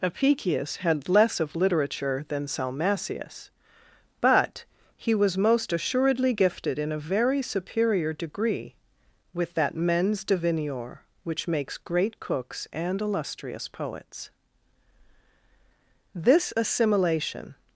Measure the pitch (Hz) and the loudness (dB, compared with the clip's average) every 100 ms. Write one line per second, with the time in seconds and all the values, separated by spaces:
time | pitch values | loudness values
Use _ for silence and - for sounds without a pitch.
0 | 180 - 269 285 185 135 147 - 175 156 | -4 2 2 2 0 0 -2 -2 0 0
1 | 139 190 220 - 156 165 185 165 139 - | 4 4 4 0 -4 0 2 2 0 -2
2 | 139 135 151 143 143 - 127 135 175 202 | -2 -2 -4 -6 -4 -4 -4 0 0 0
3 | - 123 - - - _ _ _ - _ | -4 -6 -8 -12 -20 _ _ _ -20 _
4 | _ _ 254 214 123 - - _ _ _ | _ _ 4 4 2 -8 -20 _ _ _
5 | - 214 202 180 214 233 - 170 - 254 | 0 2 2 2 2 2 0 -4 0 2
6 | 269 254 254 220 185 - 156 135 151 151 | 2 2 0 4 2 2 -4 -2 -2 -4
7 | 151 196 247 277 254 196 180 226 233 202 | -2 0 2 0 -2 -4 -2 0 2 2
8 | 156 156 160 - 226 143 123 _ _ _ | 0 -4 -8 -2 -2 -2 -6 _ _ _
9 | _ _ _ 175 170 - 143 - 170 170 | _ _ _ -4 -2 0 0 0 0 2
10 | 190 208 - 185 170 160 151 131 120 147 | 2 -2 0 0 2 0 -2 -6 -8 -14
11 | _ _ 175 156 - 156 135 - - 175 | _ _ -6 -4 -2 -2 -2 -10 -2 0
12 | 202 - - 147 - - - 156 175 190 | 0 -2 -4 -2 -2 -12 -8 -6 -4 -2
13 | 208 196 - - 131 - - - 143 85 | -2 -2 -4 -8 -8 -8 -10 -8 -6 -6
14 | - - - _ _ _ _ _ _ _ | -12 -14 -16 _ _ _ _ _ _ _
15 | - _ _ _ _ _ _ _ _ _ | -20 _ _ _ _ _ _ _ _ _
16 | _ 180 170 320 - - 220 - 220 202 | _ 0 6 6 4 -2 -2 2 2 4
17 | 180 160 - - - - _ | 2 0 -2 -8 -12 -18 _